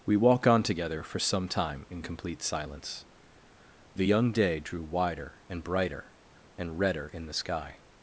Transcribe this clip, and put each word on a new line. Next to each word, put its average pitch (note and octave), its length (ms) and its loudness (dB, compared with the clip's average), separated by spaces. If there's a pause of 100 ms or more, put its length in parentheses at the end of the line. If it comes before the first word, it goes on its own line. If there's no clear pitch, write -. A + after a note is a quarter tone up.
We G#2+ 120 6
walk B2 300 6
on A2+ 160 8
together D#2+ 400 -2
for - 160 -6
some F#2 280 0
time D2+ 420 -2
in F2 120 -10
complete E2 400 -8
silence. - 640 -6 (920)
The F#2+ 120 2
young A2 280 4
day F2+ 280 2
drew E2 220 -8
wider D#2+ 680 -4
and E2+ 160 -8
brighter F2 480 -2 (440)
and E2+ 220 -6
redder E2 340 0
in E2 140 -8
the D2+ 60 -10
sky. - 480 -6 (220)